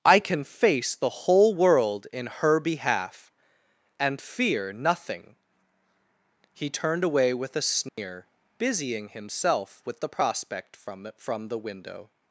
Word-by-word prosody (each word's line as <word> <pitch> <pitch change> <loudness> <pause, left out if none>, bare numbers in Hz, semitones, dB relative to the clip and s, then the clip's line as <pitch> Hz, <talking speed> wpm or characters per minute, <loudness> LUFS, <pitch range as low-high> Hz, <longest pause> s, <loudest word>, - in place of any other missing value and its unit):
I 190 - +10
can 180 -7 -3
face 130 -2 +2
the - - -4
whole 205 +4 +8
world 165 - +3
in 125 -1 -7
her 155 +4 +2
behalf, 160 -2 -2 0.7
and 140 -1 0
fear 205 - -1
nothing." 165 - -3 1.2
He 145 - -5
turned 160 +4 -2
away 135 -8 +3
with 130 +4 -6
a - - 0
sneer, 100 -10 -2 0.3
busying 135 - -2
himself 105 -2 -3
with - - -9
the - - -4
prospect - - -4
from 95 +3 -13
from 110 0 -7
the 115 - -5
window. 105 -4 -12
135 Hz, 130 wpm, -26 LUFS, 110-165 Hz, 1.2 s, I